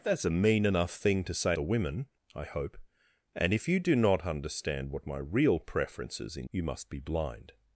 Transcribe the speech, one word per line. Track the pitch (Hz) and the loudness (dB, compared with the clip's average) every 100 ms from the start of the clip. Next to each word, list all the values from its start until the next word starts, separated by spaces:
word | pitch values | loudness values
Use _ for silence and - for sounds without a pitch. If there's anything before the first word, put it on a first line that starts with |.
That's | 214 185 | 0 0
a | 87 | 2
mean | 85 107 110 | 4 4 6
enough | 104 92 85 | 4 4 0
thing | - 104 98 | 0 2 2
to | 90 | 0
say | 87 92 | -2 0
the | 85 | 0
women, | 73 117 80 82 139 _ _ | 0 0 0 -4 -8 _ _
I | - | -10
hope, | 73 76 69 - - _ _ _ _ | -6 -6 -6 -8 -18 _ _ _ _
and | - 87 | -2 0
if | 107 - | 2 2
you | 185 | 0
do | 180 | 2
not | 131 110 92 90 | 4 4 4 0
understand | 76 69 - - 69 69 | -4 -6 -6 -4 -4 -4
what | 71 - | -6 -6
my | 69 | -8
real | 69 107 147 85 | -2 2 4 2
preferences | - - 67 - 64 - - - | 0 -2 -2 -6 -10 -8 -10 -8
in | 64 | -6
you | 95 | -4
must | 80 64 - | -4 -6 -8
be | 71 | -10
blind." | 67 80 76 55 64 _ _ | -4 -2 -2 -8 -18 _ _